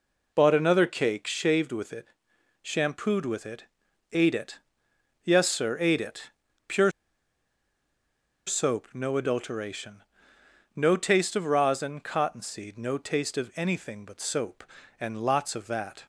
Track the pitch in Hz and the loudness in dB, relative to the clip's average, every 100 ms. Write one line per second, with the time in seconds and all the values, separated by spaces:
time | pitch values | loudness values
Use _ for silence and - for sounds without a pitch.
0 | _ _ _ - 151 151 160 180 175 - | _ _ _ 6 6 6 4 4 4 2
1 | 123 107 - - 165 156 147 113 101 113 | 0 0 -6 0 2 2 0 -6 -6 -10
2 | - _ _ _ _ _ - 165 147 - | -14 _ _ _ _ _ -6 -2 -2 -2
3 | 214 202 139 110 107 117 - _ _ _ | -2 -2 -2 -6 -6 -16 -18 _ _ _
4 | _ 165 165 113 - - _ _ _ _ | _ 2 2 2 -8 -18 _ _ _ _
5 | _ _ - 180 180 - 113 139 170 151 | _ _ 4 4 4 -2 -2 0 0 0
6 | 104 - - _ _ _ - - 196 - | -2 -10 -20 _ _ _ -6 2 2 2
7 | _ _ _ _ _ _ _ _ _ _ | _ _ _ _ _ _ _ _ _ _
8 | _ _ _ _ - - 143 113 - 127 | _ _ _ _ -8 -2 0 0 -6 -8
9 | 131 139 131 123 - 113 104 95 110 104 | -2 -2 0 -2 -4 -8 -8 -10 -14 -18
10 | _ _ _ _ _ _ _ - 151 185 | _ _ _ _ _ _ _ 0 2 2
11 | - 190 185 214 160 147 139 135 143 147 | 2 2 2 -4 2 2 4 0 -4 -10
12 | - 156 147 120 - - 104 107 120 139 | -6 -2 -2 -4 -12 -12 -12 -8 -4 -4
13 | - 147 143 - 120 - 175 180 - 104 | -2 -2 -2 -6 -6 -6 -4 -4 -6 -14
14 | 101 101 - 147 107 - - - - _ | -16 -10 -4 -4 -4 -10 -20 -20 -20 _
15 | 113 110 120 139 - 117 104 113 98 - | -8 -4 0 0 0 -10 -6 -6 -6 -12